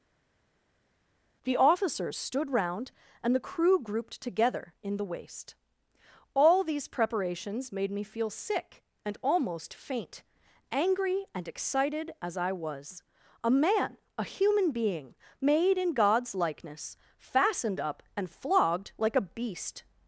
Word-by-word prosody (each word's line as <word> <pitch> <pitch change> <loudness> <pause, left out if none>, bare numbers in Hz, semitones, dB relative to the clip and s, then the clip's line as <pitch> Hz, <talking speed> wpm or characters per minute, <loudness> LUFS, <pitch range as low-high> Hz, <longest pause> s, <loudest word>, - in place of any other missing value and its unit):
The 255 0 +1
officers 340 +3 +4
stood 275 +2 -2
round, 215 0 0 0.3
and 240 +2 +3
the 260 - +2
crew 365 +5 +3
grouped 225 +1 -5
together 235 -6 0
in 200 0 -3
the 205 - -3
waist. 175 -3 -9 0.8
All 330 +7 +8
these 295 -5 -3
preparations 220 +1 -2
made 195 0 -2
me 205 +1 -3
feel 220 +1 -4
sick 225 - -5 0.2
and 205 0 -4
almost 220 - 0
faint, 255 -4 -7 0.5
angry 380 +5 +1
and 180 -2 -6
excited 295 +4 -1
as 175 +1 -6
I 180 +1 0
was. 155 0 -7 0.4
A 230 - +3
man 320 - +3 0.2
a - - 0
human 400 -3 +3
being, 195 - -2 0.3
made 330 +7 +4
in 355 -4 +1
God's 225 0 +4
likeness 160 -3 -4 0.2
fastened 230 - +1
up 150 - -4
and 195 -3 -3
flogged 195 - +2
like 220 0 +1
a - - +6
beast! 205 +1 -6
230 Hz, 130 wpm, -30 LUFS, 190-305 Hz, 0.8 s, All